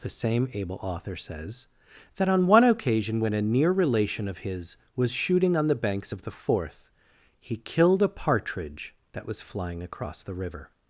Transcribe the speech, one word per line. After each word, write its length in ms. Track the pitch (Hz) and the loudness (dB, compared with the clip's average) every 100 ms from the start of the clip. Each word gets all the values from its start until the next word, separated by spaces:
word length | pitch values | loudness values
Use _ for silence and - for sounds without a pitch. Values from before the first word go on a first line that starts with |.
The 80 | 104 | -8
same 400 | - 110 117 127 | -4 0 0 0
able 260 | 104 92 92 | -4 -6 -6
author 380 | 95 87 - 87 | -6 -6 -8 -8
says, 500 | - 78 82 120 - _ _ - - | -8 -10 -10 -12 -16 _ _ -20 -20
that 140 | - 190 | -2 2
on 180 | 185 180 | 4 8
one 160 | 214 | 8
occasion 560 | 247 233 131 110 104 113 | 8 4 2 0 0 0
when 140 | 110 | 0
a 80 | 104 | 0
near 300 | 107 120 165 | 2 2 2
relation 560 | 185 165 113 104 - 98 | 2 2 2 0 -2 -6
of 120 | 92 | -6
his 400 | 101 92 87 - _ - | -6 -6 -8 -12 _ -2
was 160 | 123 | -2
shooting 440 | - - 180 180 170 | 0 0 2 4 2
on 120 | 151 | 2
the 80 | 139 | 0
banks 380 | 107 98 - | 0 -2 -4
of 100 | 98 | -8
the 100 | - | -10
Forth, 580 | - - 107 80 - - _ _ _ _ _ | -8 0 0 0 -12 -20 _ _ _ _ _
he 160 | - 113 | -10 -10
killed 460 | - - 170 185 | -4 4 4 6
a 60 | 196 | 2
partridge 880 | - - 117 - - 76 76 - _ _ | 0 0 0 0 -8 -8 -10 -16 _ _
that 120 | 95 - | -12 -8
was 160 | 107 | -10
flying 400 | - 104 87 85 | -8 -6 -6 -6
across 400 | 87 - 90 - | -10 -8 -10 -8
the 120 | - | -10
river. 360 | 92 90 76 73 _ | -6 -6 -8 -16 _